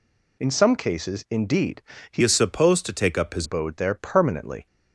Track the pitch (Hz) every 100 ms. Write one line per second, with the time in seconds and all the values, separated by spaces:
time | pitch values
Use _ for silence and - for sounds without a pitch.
0 | _ _ _ _ 131 - 214 254 - 85
1 | - 98 - 113 104 190 131 - _ -
2 | - - 117 - 107 - 165 180 - -
3 | 95 85 85 92 78 85 80 78 92 101
4 | - 185 160 78 62 60 - _ _